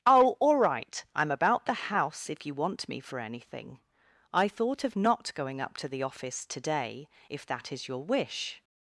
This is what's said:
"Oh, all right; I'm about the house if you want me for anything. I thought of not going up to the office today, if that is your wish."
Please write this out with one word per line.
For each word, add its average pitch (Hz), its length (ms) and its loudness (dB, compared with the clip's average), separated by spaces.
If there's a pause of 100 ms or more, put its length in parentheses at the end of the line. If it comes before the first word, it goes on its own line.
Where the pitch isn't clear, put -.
"Oh, 254 320 8
all 294 180 6
right; 160 560 0
I'm 151 200 0
about 190 320 2
the - 240 -4
house 165 400 -2
if 151 180 -10
you 143 80 -8
want 165 320 -4
me 127 140 -8
for 131 180 -10
anything. 120 640 -12 (520)
I 190 140 4
thought 233 380 -2
of - 120 -4
not 220 380 0
going 135 260 -6
up - 180 -8
to 147 120 -8
the 131 140 -4
office - 420 -8
today, 135 640 -6 (200)
if - 180 -10
that 123 240 -6
is 131 160 -8
your 131 160 -6
wish." - 580 -4 (220)